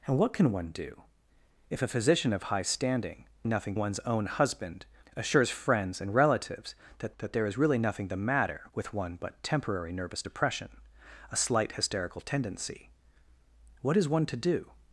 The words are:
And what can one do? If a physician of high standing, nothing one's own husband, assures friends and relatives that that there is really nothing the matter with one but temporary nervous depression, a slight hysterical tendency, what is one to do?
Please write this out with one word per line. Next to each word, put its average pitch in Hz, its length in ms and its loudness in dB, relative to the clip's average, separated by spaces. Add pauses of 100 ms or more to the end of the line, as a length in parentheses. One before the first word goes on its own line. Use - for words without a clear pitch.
And 131 100 2
what 214 160 4
can 151 180 6
one 85 200 -4
do? - 320 -10 (640)
If - 120 -4
a 127 60 2
physician 127 460 4
of 98 100 -2
high 98 200 -2
standing, 117 640 -2 (220)
nothing 104 320 0
one's 104 220 -2
own 110 260 0
husband, 92 600 -2 (300)
assures 123 340 4
friends 98 520 0
and 98 120 -4
relatives 135 640 2 (220)
that - 200 -6
that - 160 -8
there 110 140 2
is 101 100 -2
really 143 220 4
nothing 107 300 0
the 95 80 -4
matter 104 580 0
with - 180 -6
one 87 260 -4
but - 240 -10
temporary 92 500 -2
nervous 90 300 -6
depression, - 480 -4 (640)
a - 60 -4
slight 110 360 2
hysterical 95 480 -4
tendency, - 680 -6 (920)
what 147 160 2
is 175 120 4
one 156 180 2
to 127 100 -6
do? 120 340 0 (220)